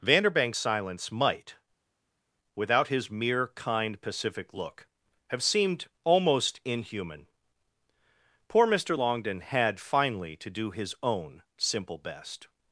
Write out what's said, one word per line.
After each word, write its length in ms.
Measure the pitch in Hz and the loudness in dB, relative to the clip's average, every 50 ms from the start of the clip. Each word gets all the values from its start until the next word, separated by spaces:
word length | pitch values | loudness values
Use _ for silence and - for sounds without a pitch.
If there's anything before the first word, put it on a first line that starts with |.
Vanderbank's 560 | - 110 143 185 202 208 170 160 127 120 110 | 4 4 4 4 4 4 2 2 0 2 -2
silence 560 | - - 120 110 107 98 95 92 87 - - | -2 0 0 0 0 -2 -4 -8 -8 -10 -8
might, 460 | 107 113 139 123 85 - _ - - _ _ _ _ _ _ _ _ _ _ _ _ _ _ _ _ _ _ _ _ | -2 2 2 2 2 0 _ -20 -20 _ _ _ _ _ _ _ _ _ _ _ _ _ _ _ _ _ _ _ _
without 320 | 101 104 104 120 127 147 - | -6 0 4 4 4 4 2
his 220 | 135 131 113 - | 0 -2 -2 -4
mere 380 | 110 107 117 120 123 127 127 - | -6 -2 -2 0 0 0 -2 -4
kind 520 | _ - - 123 113 110 110 110 104 - | _ -8 -4 -2 -2 0 -2 -2 -6 -6
pacific 540 | - 110 95 - - 110 - 101 90 _ - | -8 -8 -6 -4 -4 -4 -4 -6 -12 _ -8
look, 340 | 98 87 80 _ - - _ _ _ _ _ _ _ _ _ | -8 -8 -8 _ -16 -20 _ _ _ _ _ _ _ _ _
have 140 | 127 123 | -6 -2
seemed 460 | - - - 208 202 190 180 180 - _ _ _ _ | -2 0 2 2 2 2 0 -4 -8 _ _ _ _
almost 560 | 165 170 190 185 165 143 127 - - - - _ | 4 4 6 6 4 4 4 2 -2 -4 -6 _
inhuman. 640 | 131 120 120 110 - 113 104 90 82 76 76 73 _ _ _ _ _ _ _ _ _ _ _ _ _ _ _ _ _ _ _ _ _ _ _ _ _ | -4 -4 -4 -4 -6 -6 -6 -6 -6 -10 -14 -18 _ _ _ _ _ _ _ _ _ _ _ _ _ _ _ _ _ _ _ _ _ _ _ _ _
Poor 180 | - 220 233 | 6 6 6
Mister 300 | 226 214 185 - - 170 | 6 4 0 2 -2 0
Longdon 460 | 143 123 120 120 117 104 107 95 90 | 2 2 2 2 0 -2 -4 -6 -6
had 400 | - - 135 127 117 110 101 - | -8 -2 0 2 2 2 0 -2
finally 560 | - - - 139 143 135 113 95 87 80 78 | -6 0 2 2 2 2 0 -4 -8 -8 -10
to 140 | _ - 107 | _ -12 -10
do 200 | 92 107 110 107 | -6 -6 -6 -6
his 240 | 87 107 104 90 - _ | -4 -6 -6 -6 -6 _
own 400 | - 123 113 92 80 73 67 82 _ _ _ _ | -2 -2 0 -2 -4 -10 -14 -20 _ _ _ _
simple 400 | - - - 110 92 - 85 80 | -4 -2 -2 -4 -4 -6 -10 -10
best. 480 | - 87 78 73 - - - - - _ _ _ _ _ | -10 -12 -12 -12 -14 -16 -16 -16 -18 _ _ _ _ _